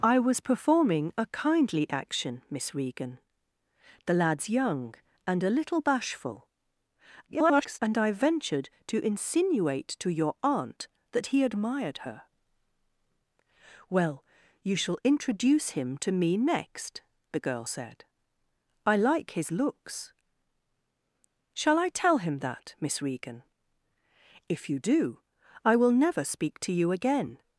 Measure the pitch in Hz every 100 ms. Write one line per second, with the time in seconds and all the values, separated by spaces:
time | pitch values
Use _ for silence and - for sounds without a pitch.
0 | 226 254 247 254 - 247 - 330 277 160
1 | 156 - - - 302 330 262 160 151 139
2 | - - 143 123 _ 139 - 139 131 -
3 | 127 127 _ _ _ _ _ _ - -
4 | - 175 165 151 - 240 254 143 120 -
5 | _ _ - 180 185 254 302 330 294 262
6 | - - 127 - _ _ _ _ _ _
7 | - - _ 302 320 285 - - 220 220
8 | 214 202 277 330 - 143 135 _ - 220
9 | 220 208 - 320 381 269 156 135 - -
10 | 185 165 156 - 277 254 120 - - _
11 | _ - - 277 269 208 220 277 185 -
12 | 127 107 - _ _ _ _ _ _ _
13 | _ _ _ _ _ _ - - - 185
14 | 165 139 _ _ _ _ 190 196 - 175
15 | 254 294 - 202 247 302 - 156 127 135
16 | - 185 170 196 269 285 - - - -
17 | _ _ _ 156 143 123 117 - 117 123
18 | - _ _ _ _ _ _ _ - 208
19 | 233 320 - - 156 170 277 - - -
20 | - _ _ _ _ _ _ _ _ _
21 | _ _ _ _ _ - 311 311 359 -
22 | 370 294 170 139 135 120 - - 143 -
23 | 143 127 - 117 _ _ _ _ _ _
24 | _ _ _ - _ 165 - 139 196 311
25 | 156 110 _ _ _ - 220 233 247 247
26 | 320 339 - - 156 - - 175 170 185
27 | 254 277 131 - _